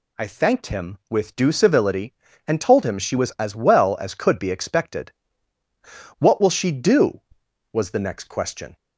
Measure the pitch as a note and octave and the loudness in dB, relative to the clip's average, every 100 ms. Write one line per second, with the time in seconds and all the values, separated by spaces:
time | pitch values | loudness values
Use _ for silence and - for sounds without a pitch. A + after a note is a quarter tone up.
0 | _ - G#2+ - F3 B3+ - G#2 F2 G2+ | _ -12 -12 -2 -2 -2 -4 -8 -8 -14
1 | _ A2 G#2 - C3+ D#3 G#3+ C#3+ G2+ F#2+ | _ -4 -4 0 0 4 4 4 2 -2
2 | G#2+ _ _ _ - D#3 - C4+ C3+ G2 | -8 _ _ _ -6 -4 4 4 4 -6
3 | - B2+ B2 - A2 G#2+ A#2+ G#3+ F#2+ G2 | -4 -2 -2 -4 -8 0 4 4 4 0
4 | G2 - - G#2 F#2+ F#2 - E3 - E2+ | -8 -2 -2 0 -4 -6 -4 -4 -4 -12
5 | - _ _ _ _ _ _ _ - - | -12 _ _ _ _ _ _ _ -20 -20
6 | - _ F3 - G3 - F#3 C#3 C#3+ C#4 | -20 _ 2 4 2 2 -4 -2 2 4
7 | A2+ - _ _ _ _ _ A2+ G2 G#2+ | 2 -2 _ _ _ _ _ -4 -4 -4
8 | F#2+ E2+ - - F2 - D2 - _ | -6 -8 -10 -8 -8 -10 -16 -18 _